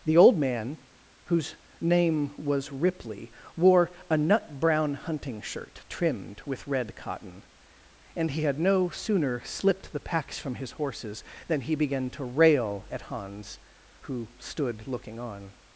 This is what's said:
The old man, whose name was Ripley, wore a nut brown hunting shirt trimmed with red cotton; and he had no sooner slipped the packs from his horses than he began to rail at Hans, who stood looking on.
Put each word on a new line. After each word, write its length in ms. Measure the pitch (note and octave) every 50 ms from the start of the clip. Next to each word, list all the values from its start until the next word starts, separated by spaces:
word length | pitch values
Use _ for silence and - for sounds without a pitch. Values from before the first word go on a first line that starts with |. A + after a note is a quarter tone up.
| -
The 120 | D#3 D#3
old 200 | E3 F#3 B3 A3+
man, 400 | E3 C#3+ C3 B2 A#2 G#2+ A#2+ D#3 - - - - - - - - _ -
whose 300 | - E3+ E3 C#3+ - - - - - - -
name 500 | E3 E3+ F3 F3 F3 E3 D#3+ D3+ D3 C#3+ D3
was 340 | - E3+ C#3+ C#3+ C#3 C3+ -
Ripley, 600 | C#3+ C3+ D3+ F#3 F3+ - - A2+ G#2 G#2+ A2+ A2+ - - - - -
wore 340 | - E3+ F#3 F#3 F3+ E3+ - - - - -
a 80 | D#3+
nut 420 | D3+ D3+ D#3+ G3+ - - - D3+ C3+
brown 360 | E3 D#3+ D#3 D#3 D#3 D3 C#3+
hunting 460 | C3 - E3+ D#3 D3 - C#3+ A2+ G#2+
shirt 440 | - - - G#2+ - - - - - -
trimmed 520 | - - F3 E3 C3 G2+ G2 G2+ G2+ - -
with 220 | C#3+ C3+ - -
red 280 | C#3+ C#3 C3 A#2+ G#2 -
cotton; 500 | - - A2 F#2 - - F#2+ F2 F#2+ - - - - - - - - - - - - - - -
and 160 | F3 E3 D#3+
he 120 | C3+ D#3 D3+
had 160 | D3 C3+ C#3
no 300 | E3 F#3+ G3 F#3+ F#3 F3
sooner 520 | - - - - G#3 F#3+ D3 C3 B2 A#2+ -
slipped 480 | - - - - G3 - - - - -
the 60 | C#3+
packs 400 | - - F3 D#3+ - - - -
from 160 | - C#3 A#2+
his 180 | G2+ C3 A#2+ -
horses 500 | - D3+ C#3 B2+ - - G#2+ G#2 - - - - - -
than 140 | - E3 C#3+
he 140 | A#2+ C#3 D#3
began 340 | C#3 D3+ C3 C#3 C3+ C3 B2
to 140 | - - C3+
rail 600 | B2 B2 C#3 D#3+ D#3+ D3+ C3 A#2 G#2 G2+ G2 - -
at 120 | A#2+ - -
Hans, 560 | - C#3 A2+ G2+ G2 G2+ G#2 G#2 - - - - - - - - - - -
who 280 | - - C3 A#2+ A2+ G#2+ - -
stood 480 | - - - - C#3+ B2 A2+ G#2+ A2
looking 320 | C3+ B2+ A#2 - A#2+ A2 A2+
on. 340 | B2 A#2 G#2 G2+ G2 G2 G2+ - - - _